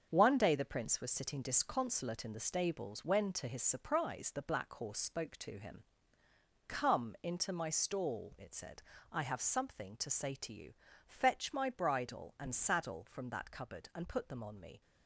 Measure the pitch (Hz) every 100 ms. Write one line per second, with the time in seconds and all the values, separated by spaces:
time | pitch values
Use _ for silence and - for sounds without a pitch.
0 | _ 160 226 269 190 139 139 131 113 -
1 | 127 - 139 139 131 120 - - 254 -
2 | 123 113 113 107 - 180 180 151 107 104
3 | 156 202 202 180 120 123 - 254 - 311
4 | 277 - - - - 151 - - 110 -
5 | - - 165 - - 107 101 - - _
6 | _ _ _ _ _ _ - - 285 170
7 | 117 - 170 175 - 175 160 - - 196
8 | 170 110 87 - 92 - - - - -
9 | - 165 135 131 - 262 262 - 95 107
10 | - - 139 139 - 101 78 - - -
11 | _ - 262 - - 277 269 - 170 135
12 | 123 - - - 139 120 - 175 131 87
13 | - - 127 113 - - 127 87 - 170
14 | 175 - - 127 107 107 82 - _ _